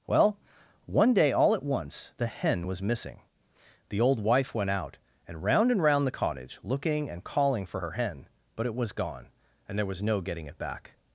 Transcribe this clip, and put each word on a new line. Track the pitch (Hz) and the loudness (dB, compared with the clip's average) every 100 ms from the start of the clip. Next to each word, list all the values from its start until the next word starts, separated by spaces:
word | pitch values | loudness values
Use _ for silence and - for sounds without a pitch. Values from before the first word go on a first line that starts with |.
| - | 2
Well! | 113 202 208 _ - - _ | 4 4 2 _ -20 -20 _
one | - 98 233 | -2 4 4
day, | 214 147 | 6 4
all | 107 156 | 4 4
at | 220 | 2
once, | 143 123 73 - - - | 0 -2 -2 -8 -10 -4
the | 117 | -4
hen | - 175 95 90 | 0 0 0 -2
was | 90 | -2
missing. | 98 117 - 58 _ _ _ _ - _ _ | 0 -2 -4 -10 _ _ _ _ -20 _ _
The | 101 | 0
old | 123 123 | 2 2
wife | 104 127 135 117 | 4 2 2 -2
went | 98 | 0
out, | 98 71 - _ _ - | -2 -4 -12 _ _ -12
and | 82 | -4
round | 95 147 247 | 2 4 4
and | 226 | 2
round | 156 143 139 | 2 2 0
the | |
cottage, | - 87 69 65 - | 0 -4 -4 -12 -12
looking | 95 135 165 151 139 | -4 -2 0 -2 -4
and | 85 | -8
calling | - - 139 120 95 | -4 0 0 0 -4
for | 95 | -6
her | 85 | -6
hen, | 95 113 73 - _ _ - | -4 -4 -6 -16 _ _ -6
but | 117 | -4
it | 117 | -2
was | 113 | -4
gone, | - 87 67 62 _ _ _ - | -2 -6 -6 -16 _ _ _ -6
and | 104 | -2
there | 98 | -2
was | 90 | -2
no | 104 104 | 0 0
getting | 90 82 76 | -2 -6 -8
it | - | -8
back. | 73 67 - _ _ | -8 -8 -14 _ _